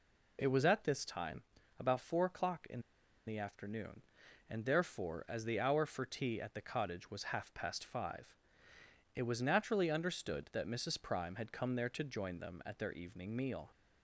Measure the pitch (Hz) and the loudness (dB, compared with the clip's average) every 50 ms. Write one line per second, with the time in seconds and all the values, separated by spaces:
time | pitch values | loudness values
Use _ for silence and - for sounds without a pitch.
0 | _ _ _ _ _ _ _ - - 135 127 135 131 170 214 - - 151 139 - | _ _ _ _ _ _ _ 2 2 4 6 8 8 8 6 6 4 0 0 0
1 | - - - 92 87 78 - - - _ _ - - _ _ - 123 127 127 131 | -2 -6 -4 -4 -4 -4 -6 -8 -12 _ _ -20 -20 _ _ -2 2 2 2 2
2 | - - 170 170 180 180 - - 185 180 180 - - - - 120 - _ _ _ | 2 0 2 4 4 2 2 0 0 0 0 -4 -8 -8 -8 -8 -8 _ _ _
3 | _ _ _ _ _ 110 110 107 104 101 - - - 101 107 113 98 - 73 - | _ _ _ _ _ -4 -2 -2 -4 -4 -6 -8 -8 -4 -4 -4 -4 -6 -10 -14
4 | - _ _ - - - - - _ - - 113 110 131 143 170 175 - - - | -18 _ _ -20 -20 -20 -20 -20 _ -6 -4 -2 2 4 4 4 4 2 -2 -4
5 | 95 82 80 82 - - 104 117 110 113 117 - 117 131 143 156 156 - - - | -2 -2 -2 -4 -4 -4 -4 -2 0 0 2 2 4 4 4 4 2 0 0 -4
6 | 127 - - - 143 123 113 101 - 107 _ 107 - - - 123 107 90 87 90 | -4 -4 -2 -2 0 0 0 -2 -4 -6 _ -8 -10 -4 -2 0 0 0 -2 -8
7 | - - 107 101 - - - 107 - - _ - - 85 - - - - - 127 | -8 -10 -8 -6 -4 -4 -4 -4 -4 -6 _ -6 -4 -4 -4 -4 -8 -6 -4 -4
8 | 101 85 - - - - - _ _ _ _ - - - - - - - - - | -4 -2 -4 -6 -12 -16 -20 _ _ _ _ -20 -20 -20 -20 -20 -20 -20 -20 -20
9 | _ _ _ 135 127 117 123 113 123 139 170 214 - - 233 202 180 165 151 160 | _ _ _ -2 0 2 2 2 4 6 6 4 4 4 4 4 4 4 2 2
10 | 165 180 - - - - 80 71 - - - 110 76 90 117 120 - 165 - - | 0 0 -2 -2 -2 -2 -2 -2 -4 -2 -2 -2 -2 0 -2 -2 -2 -2 -4 -4
11 | - - 110 92 85 85 92 104 113 - - - 127 127 127 123 120 123 - - | -2 -2 0 0 0 -2 -4 -6 -6 -6 -4 -2 0 0 2 0 0 -2 -2 -4
12 | 151 135 - 110 98 92 87 85 87 87 90 85 - - 110 - 110 95 - 80 | -4 -2 -2 -2 -2 -2 -2 -4 -6 -8 -8 -8 -10 -10 -6 -4 -4 -4 -2 -6
13 | 87 87 - 90 90 101 113 120 135 135 107 82 76 - - _ _ _ _ _ | -8 -8 -8 -8 -6 -4 -2 -2 0 0 -2 -4 -6 -10 -16 _ _ _ _ _